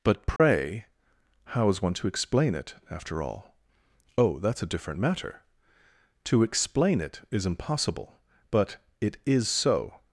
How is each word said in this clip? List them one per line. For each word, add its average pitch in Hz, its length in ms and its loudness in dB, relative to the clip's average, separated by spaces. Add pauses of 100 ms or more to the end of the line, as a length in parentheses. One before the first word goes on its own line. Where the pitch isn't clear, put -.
'But - 220 2
pray, 98 600 2 (600)
how 113 240 2
is 95 120 0
one 90 140 0
to - 120 -4
explain 120 480 0
it, - 180 -10 (160)
after 80 320 -8
all?' 57 340 -10 (640)
'Oh, 92 220 2
that's 107 240 -2
a 85 80 -6
different 80 280 -6
matter! - 460 -4 (840)
To 113 200 4
explain 127 560 0
it - 320 -10
is 98 120 -2
impossible, - 720 -4 (320)
but - 280 2 (240)
it 107 240 -2
is 131 240 2
so. 73 500 -2 (140)